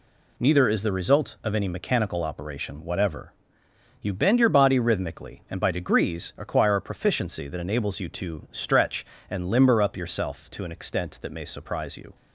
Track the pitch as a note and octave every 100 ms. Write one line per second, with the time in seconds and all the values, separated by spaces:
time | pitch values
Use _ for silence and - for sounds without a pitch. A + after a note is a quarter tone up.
0 | _ _ _ _ B2 D3 B2 G#2+ G#2+ F#2+
1 | F2+ D3 D#3 - A2+ G#2 G2 F2 - B2
2 | G#2 F2 D#2 D2+ D2+ C#2+ - D2 E2 F2
3 | G2+ D2 - _ _ _ _ _ _ _
4 | G#2 G2 D#3+ A#3+ A#3 C#3+ C#3 C3 A#2 G2
5 | F2 - B1+ - _ F#2 G2 F2+ F2+ A#3+
6 | B2 E2+ - - G#2 C3 G#2+ G2+ - -
7 | - - F2+ - C#2+ F2 F2 A#2 G#2 -
8 | E2+ - F2+ D#2+ - - - C3+ F#2+ -
9 | - - - F#2+ F2+ A#2 C3 A2+ G2+ F#2
10 | E2+ - E2 C#2 - - F2 E2 - G2
11 | E2+ - D#2+ D#2+ D2+ - - E2+ D2+ -
12 | - - _